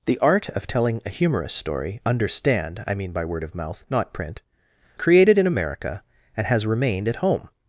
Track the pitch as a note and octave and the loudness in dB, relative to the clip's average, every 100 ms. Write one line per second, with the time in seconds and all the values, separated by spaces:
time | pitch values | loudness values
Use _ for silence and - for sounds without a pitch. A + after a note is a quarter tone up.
0 | - B2+ C3+ G3 - - - B2+ A#2+ A2+ | 0 2 2 2 -2 -8 -4 0 0 -2
1 | G2+ F#2+ F3 A2+ D2+ - - C#2+ D2+ G#2 | -6 0 0 0 -2 -6 -4 -4 -4 -4
2 | A#2 A#2+ G2+ - C#3+ A2 D#2+ G2+ - G2 | -2 0 0 0 0 0 -2 -8 -6 -6
3 | F#2+ F2 E2 E2+ D#2+ F2 D#2 D#2 _ B2+ | -4 -4 -4 -4 -6 -6 -8 -10 _ -4
4 | - - D#2 - _ _ _ _ _ - | -2 -6 -8 -10 _ _ _ _ _ -4
5 | - F3 F#3+ G3+ F#3 B2+ D#2 C#2 C2 E2+ | 4 8 8 6 4 0 -2 -4 -8 -8
6 | _ _ _ - G2+ A#2+ A2 A2+ C3+ F#2+ | _ _ _ -6 0 0 2 0 0 0
7 | G#2 A#2 - G#2 - _ | -2 0 0 0 -4 _